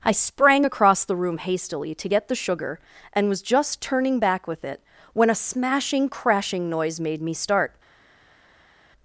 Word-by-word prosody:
I - - +4
sprang 275 +6 +5
across 200 -8 +4
the 195 - -3
room 175 -2 -3
hastily 180 -3 -5
to 195 - -8
get 205 +3 0
the 255 - -1
sugar, 180 -7 -4 0.4
and 205 0 +2
was 195 -3 -2
just 275 +8 +1
turning 260 -1 0
back 185 -6 0
with 165 -1 -8
it, 135 0 -9 0.3
when 230 +1 +4
a 225 - +1
smashing, 270 +3 0
crashing 200 -9 -1
noise 160 0 -3
made 155 -1 -5
me 165 0 -4
start. 200 +3 0
200 Hz, 165 wpm, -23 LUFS, 175-255 Hz, 0.4 s, sprang